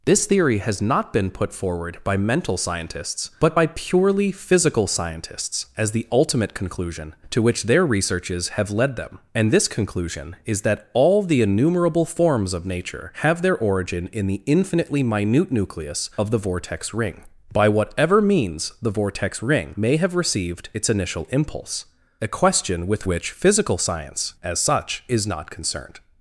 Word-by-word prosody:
This 190 +8 +5
theory 175 - +3
has 100 +1 -3
not 105 - 0
been 100 -5 +1
put 100 +2 -5
forward 90 -3 -5
by 100 -1 0
mental 110 - 0
scientists 85 -2 -4
but 160 +1 +3
by 165 -1 +5
purely 195 +4 +2
physical 175 - +3
scientists 85 -1 -3
as 110 -1 0
the 115 +1 -3
ultimate 120 -3 +2
conclusion 85 -4 -8
to 120 - +1
which 120 +1 +3
their 185 +2 +5
researches 95 - -1
have 105 -1 -3
led 125 +5 +1
them, - - -10 0.2
and 110 -1 +3
this 205 +2 +6
conclusion 90 - -6
is 105 -3 -2
that 105 -1 -1
all 175 - +6
the 160 - +2
innumerable 165 - +3
forms 155 - +1
of 90 0 -6
Nature 90 -1 -7
have 165 +3 +3
their 185 0 +3
origin 95 -3 -2
in 105 -4 -3
the 95 0 -3
infinitely 170 -3 +2
minute 115 - +2
nucleus 85 - -3
of 105 0 -1
the 120 - +2
vortex 90 -4 -5
ring, - - -4 0.3
by 105 0 +4
whatever 140 - +4
means 145 - +1
the 115 -1 -1
vortex 100 -1 -3
ring - - +1
may 115 +9 +2
have 180 +1 0
received 105 - -1
its 110 - -1
initial 100 -5 -2
impulse, 145 +4 -3 0.3
a - - -3
question 180 - +2
with 105 -2 -2
which 85 -1 -2
physical 200 +3 +3
science, 80 -7 -2
as - - -2
such, - - +1
is 115 -4 +1
not 105 -3 -6
concerned. - - -6
110 Hz, 165 wpm, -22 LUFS, -, 0.3 s, this